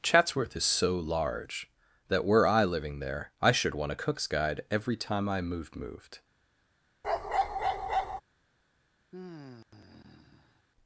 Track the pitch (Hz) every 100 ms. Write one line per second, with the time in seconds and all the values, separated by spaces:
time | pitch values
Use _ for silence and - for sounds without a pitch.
0 | - 170 170 135 - 82 - - 90 90
1 | 80 80 73 57 - - - _ _ _
2 | _ 95 95 110 90 110 98 85 73 71
3 | 67 69 - _ 117 131 82 73 73 73
4 | - 143 - 76 76 73 - 107 123 110
5 | - 101 101 98 87 87 78 - 60 -
6 | - - _ _ _ _ _ _ _ _
7 | - - - 762 784 784 831 762 784 784
8 | 784 784 _ _ _ _ _ _ _ _
9 | _ 185 185 160 139 117 - 107 101 -
10 | - - - - _ _ _ _